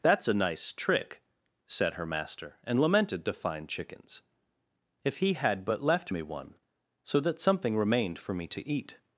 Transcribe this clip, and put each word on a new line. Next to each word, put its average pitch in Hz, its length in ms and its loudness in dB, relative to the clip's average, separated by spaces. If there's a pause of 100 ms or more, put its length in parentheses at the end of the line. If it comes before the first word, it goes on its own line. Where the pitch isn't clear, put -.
'That's 185 260 4
a 113 60 4
nice 92 380 0
trick!' - 500 -2 (460)
said 85 260 0
her 85 120 -6
master, 78 580 -6
and 120 160 2
lamented 170 460 2
to 101 80 0
find 78 360 -4
chickens. - 520 -10 (840)
'If 139 140 0
he 196 160 2
had 107 320 0
but 107 160 0
left 160 320 0
me 85 120 -2
one, 76 320 -10 (480)
so - 160 0
that 160 220 -2
something 185 340 2
remained 107 440 2
for - 140 -6
me 87 140 -4
to - 200 -8
eat. 147 300 -6 (220)